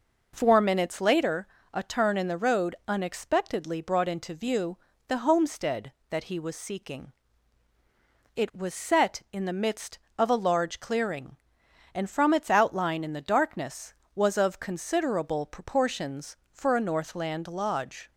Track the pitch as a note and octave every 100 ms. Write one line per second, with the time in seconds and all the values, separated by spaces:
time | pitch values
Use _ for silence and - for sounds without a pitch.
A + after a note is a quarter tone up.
0 | _ _ _ - A#3 A3 G#3 F#3+ F3 -
1 | F#3+ D#4 B3+ D#3+ G3+ _ _ - - -
2 | G#3+ G3+ F#3 E3+ A#3+ A3+ F3 - - G3+
3 | F3+ - - E4 - G#3 D#3 E3 D#3+ F#3
4 | F3+ E3+ - D#3+ A#3+ A#3+ E3+ F#3 _ _
5 | _ B3+ B3 E4 D#4 - D#3+ A#2 C3+ _
6 | _ D#3+ - F3+ D#3+ D#3+ - G3 - C3
7 | C3 _ _ _ _ _ _ _ _ _
8 | _ _ _ - G#3 F#3 F#3 - - E4
9 | A3+ - _ G3 F#3+ F#3 A3 - - -
10 | _ - A3+ A#3+ F#3 F3 E3+ - - A#3
11 | A3 D3+ C3 - _ _ _ _ _ -
12 | F#3+ - D4 D#4 - G3 A3 F#3 F3 D#3+
13 | D#3 D3+ C#3+ A3+ D#4 - D#3+ - - _
14 | _ - G3+ G3+ G3 F#3 - F3 - E4
15 | D#4 G3 D#3 D3+ D3 - - C4+ B3+ -
16 | D3 C#3 - - _ - C#4 A#3+ G#3 D#3+
17 | D#3 F3+ D#3+ D#3 E3+ F3+ G#3 D#3 C3 -
18 | -